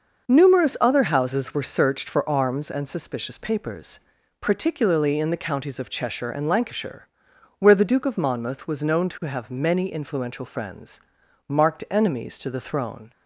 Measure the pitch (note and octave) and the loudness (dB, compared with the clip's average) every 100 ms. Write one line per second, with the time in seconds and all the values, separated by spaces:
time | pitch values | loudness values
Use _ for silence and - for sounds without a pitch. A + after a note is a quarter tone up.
0 | _ _ - C4 F#4 F#4 D#4 - A#3+ C#4 | _ _ 4 8 8 8 4 2 4 4
1 | F3 D3 B2+ C3+ C3 D3 C3 - C3+ C3+ | 4 2 2 -2 -2 -4 -2 2 2 0
2 | - - - C#3+ C3 C3+ D3 C#3+ C#3+ E3+ | -2 -2 0 0 0 -2 -4 -6 -6 -8
3 | - A#2+ - - - A3 - F#2 - - | -8 -8 -8 -10 -4 -4 -4 -8 -10 -12
4 | _ _ _ _ - G3+ D#4+ - G#3 D#3+ | _ _ _ _ -2 0 -2 0 2 2
5 | D3 D3 D#3 E3+ - C#3+ C#3 C3 B2 - | 2 0 0 -2 -2 -4 -4 -8 -8 -6
6 | A#2+ - A#2+ C#3+ D3 G3+ A#3+ - - - | -6 -6 -6 -4 0 0 -2 -8 -10 -14
7 | - _ _ _ _ _ G3+ G3 G3+ B3+ | -20 _ _ _ _ _ 6 6 6 2
8 | C4+ G#3+ C#3+ A#2+ A#2 C#3 - D3 D3+ E3 | 0 -2 -2 -2 -4 -6 -6 -4 0 0
9 | F3+ - D#3 C3+ A#2 B2+ D3+ F3+ F#3 D#3 | 0 -4 -6 -6 -8 -4 0 0 -2 -6
10 | C#3+ C#3+ A#2+ - B2+ - G#2 E2+ - - | -6 -4 -6 -8 -10 -8 -8 -10 -16 -18
11 | _ _ _ _ - C#3+ D#3 D#3 - G3+ | _ _ _ _ -4 2 2 2 -2 2
12 | G#3+ B2+ B2 - C3+ B2 - D3 A#2 A2+ | 2 0 -6 -8 -6 -6 -4 -4 -4 -8
13 | A2 _ | -18 _